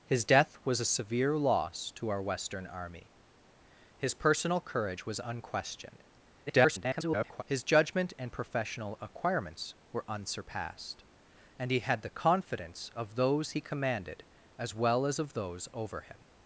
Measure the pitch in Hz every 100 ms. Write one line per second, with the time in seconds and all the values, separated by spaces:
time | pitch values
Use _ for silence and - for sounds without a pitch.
0 | - 131 107 131 156 - 131 117 113 -
1 | 104 120 135 151 139 98 80 - - -
2 | 113 101 98 92 - 98 92 90 87 85
3 | - - - - - - - - - -
4 | 131 - 156 151 170 180 - 123 104 92
5 | - 107 117 120 - 101 - - - -
6 | - - - - - 127 131 - 123 147
7 | 160 156 - - - 135 - 156 160 185
8 | 180 - 123 - 117 120 110 - 104 107
9 | 107 - 175 180 87 78 - - - 117
10 | - 107 95 - - 104 85 - - -
11 | - - - - - - 127 127 131 117
12 | - - 160 190 - 107 85 - - 117
13 | 110 113 131 147 156 151 - 147 135 117
14 | 90 - - - - - 117 110 117 123
15 | 139 143 151 120 92 90 - 117 110 -
16 | - - - -